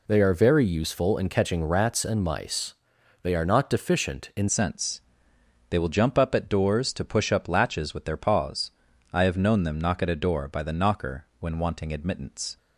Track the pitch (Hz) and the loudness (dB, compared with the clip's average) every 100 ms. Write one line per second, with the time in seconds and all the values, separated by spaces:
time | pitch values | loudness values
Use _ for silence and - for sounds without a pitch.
0 | - 107 98 85 113 156 110 80 80 - | 2 4 4 6 6 6 4 0 -2 -2
1 | 90 104 92 - 104 87 80 90 113 - | 0 0 0 0 0 0 2 2 2 0
2 | - 110 85 64 50 - - - _ _ | -2 0 0 -2 -6 -8 -8 -14 _ _
3 | _ _ 90 87 82 117 - - - 175 | _ _ -2 0 4 2 2 -2 0 -2
4 | - 69 - - 101 - 92 - - - | -2 -8 -10 -4 -2 0 -2 -4 -10 -10
5 | _ _ _ _ _ _ _ 87 82 85 | _ _ _ _ _ _ _ -2 0 2
6 | 123 135 131 117 - 101 98 110 131 - | 2 2 2 0 0 0 2 0 -2 -6
7 | 85 110 - 98 - 87 120 - 76 - | -2 -2 0 -2 0 0 0 -2 -6 -6
8 | - 78 - 101 69 - - _ _ _ | -6 -2 0 0 0 -8 -10 _ _ _
9 | _ 85 92 90 98 110 82 78 85 87 | _ 0 2 2 2 2 0 0 -2 0
10 | 87 82 90 80 69 - 76 82 98 98 | -2 0 0 -2 -4 -6 -4 0 0 0
11 | 64 67 _ _ 85 82 85 82 78 76 | -6 -10 _ _ -6 -2 -4 -4 -8 -6
12 | 82 - 67 - - - _ | -4 -6 -10 -10 -12 -12 _